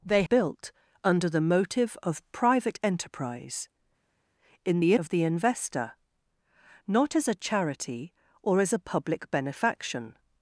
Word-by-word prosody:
They 200 +1 +4
built 245 +8 +1 0.3
under 180 -2 +4
the 160 -1 +1
motive 195 +8 +2
of 170 -5 -4
private 240 -2 +2
enterprise, 140 -11 -4 1.0
in 175 -1 +2
the 175 +4 +6
of 155 - -7
the 170 -2 +2
investor, 170 +10 0 0.9
not 270 +10 +2
as 305 -5 +3
a 225 - +2
charity 150 - -3 0.3
or 195 -3 +3
as 195 -3 +3
a 230 - +1
public 165 -2 -4
benefaction. 135 - -2
180 Hz, 125 wpm, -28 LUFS, 160-220 Hz, 1.0 s, the